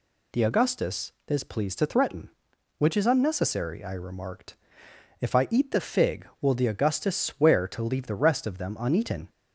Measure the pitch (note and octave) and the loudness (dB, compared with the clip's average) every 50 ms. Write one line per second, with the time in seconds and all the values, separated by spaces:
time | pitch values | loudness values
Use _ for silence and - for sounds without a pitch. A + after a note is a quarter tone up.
0 | _ _ _ _ _ _ - B2 A2+ G#2+ C3 G#3+ B3+ B3 - - F2+ F2 - - | _ _ _ _ _ _ 0 2 2 2 4 2 2 2 0 -4 -4 -4 -4 -6
1 | - - _ _ _ - D3 C#3+ - _ - A2+ G#2 F#2+ - - D#3 - - A#3+ | -10 -12 _ _ _ -4 -4 -4 -4 _ -4 -4 -4 -4 0 -2 -2 2 2 2
2 | C#4+ C#4+ - - - - _ _ _ _ _ _ _ _ _ _ D3 E3 - G#3+ | 2 2 -2 -10 -12 -14 _ _ _ _ _ _ _ _ _ _ 0 0 2 2
3 | F#3+ A3+ C4 C4 B3+ D#4 D#4 - D#3 - - G2 E2+ E2 D#2+ - G2 F#2+ F#2+ F#2 | 2 2 2 4 2 0 0 0 -2 -2 -2 -4 -4 -4 -6 -8 -8 -8 -8 -8
4 | F2 F#2 F#2 F#2 F#2+ F#2 F2+ F2 - - - _ _ _ _ - - - - - | -8 -8 -8 -8 -8 -8 -10 -12 -16 -20 -20 _ _ _ _ -20 -20 -20 -20 -20
5 | - _ _ _ - - - B2+ C3+ - A3+ A#3+ C#4 - - F#3 - - - G3 | -20 _ _ _ -4 2 2 2 2 4 2 0 2 2 0 -2 -2 0 2 2
6 | D3 F#2 D#2+ G2 - - _ _ - C#3 C3 A#2+ B2+ A2+ G#2 - C#3 D3+ - - | 2 2 2 -6 -12 -20 _ _ 0 0 2 2 0 0 0 2 0 0 0 0
7 | - G3 F3+ - - - - _ D3 D#3+ C3 F#2 F2+ F#2 - - A2+ A#2 B2+ C3+ | -4 -4 -2 -2 -6 -8 0 _ 6 6 6 6 2 -2 -4 -4 -2 -2 -2 -4
8 | B2+ - G#2+ G2 C3+ D#3+ D3 - - G#2+ F2+ F2+ F#2 F#2+ G#2 - A#2 B2 D3+ G#3 | -4 -4 -2 2 2 2 2 2 -6 -6 -6 -6 -6 -6 -6 -4 -2 0 0 0
9 | A#3 - F#2+ D#2 E2 - _ _ _ _ | 0 -2 -4 -6 -6 -12 _ _ _ _